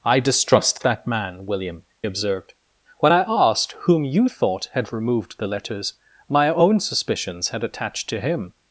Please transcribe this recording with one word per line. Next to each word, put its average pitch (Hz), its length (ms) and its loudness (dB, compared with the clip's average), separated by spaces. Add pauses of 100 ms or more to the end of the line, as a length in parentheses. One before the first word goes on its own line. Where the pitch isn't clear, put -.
"I 120 160 4
distrust - 640 2
that 120 240 -2
man, 98 400 -4
William," 95 380 -4 (200)
observed. 98 500 -4 (460)
"When 151 140 4
I 180 160 4
asked 170 540 2
whom 165 240 2
you 170 220 2
thought 98 460 -2
had 123 180 -2
removed 113 460 -2
the 107 100 -4
letters, 101 460 -6 (340)
my 143 220 2
own 175 300 4
suspicions - 720 -4
had 110 140 -6
attached - 460 -8
to 110 100 -4
him." 120 360 -4 (160)